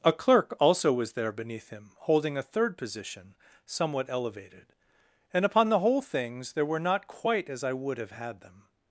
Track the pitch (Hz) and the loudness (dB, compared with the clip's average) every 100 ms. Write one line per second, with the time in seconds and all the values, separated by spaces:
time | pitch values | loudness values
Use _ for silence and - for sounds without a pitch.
0 | 165 160 - 254 - - 147 175 156 123 | 2 2 4 4 4 4 4 6 2 2
1 | 113 - 110 107 117 110 - 107 104 _ | -2 -4 -4 -6 -10 -12 -12 -18 -18 _
2 | - 156 151 143 - 220 226 175 117 107 | 2 2 2 -6 -6 -2 -2 -2 -10 -10
3 | 95 - 92 _ _ _ - - 165 139 | -12 -16 -20 _ _ _ -14 -4 -2 -2
4 | 131 127 120 104 95 92 _ _ _ _ | -4 -4 -4 -8 -18 -20 _ _ _ _
5 | _ _ _ 180 196 220 220 214 208 269 | _ _ _ 0 4 4 4 4 4 2
6 | - 139 120 123 127 - 147 160 175 196 | 0 -4 -4 -8 -8 -2 0 0 0 -2
7 | - - 226 220 156 127 131 131 135 120 | -4 -6 -2 -2 -4 -6 -4 -4 -4 -6
8 | 107 110 117 101 92 92 101 _ _ | -8 -8 -10 -10 -18 -20 _ _ _